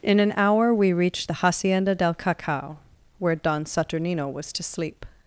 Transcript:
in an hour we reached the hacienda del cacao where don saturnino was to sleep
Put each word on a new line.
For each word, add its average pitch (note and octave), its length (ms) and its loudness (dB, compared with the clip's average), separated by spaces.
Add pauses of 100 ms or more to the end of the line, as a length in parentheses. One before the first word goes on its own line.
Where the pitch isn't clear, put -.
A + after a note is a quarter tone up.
in G#3 160 4
an G#3 160 2
hour G#3+ 380 4
we G3+ 200 4
reached F3 360 0
the D#3+ 60 -4
hacienda F#3+ 600 2
del F3+ 200 0
cacao D3 640 -4 (400)
where E3+ 160 0
don D3+ 300 0
saturnino D#3+ 680 -2
was C#3 200 -10
to - 100 -8
sleep - 420 -8 (220)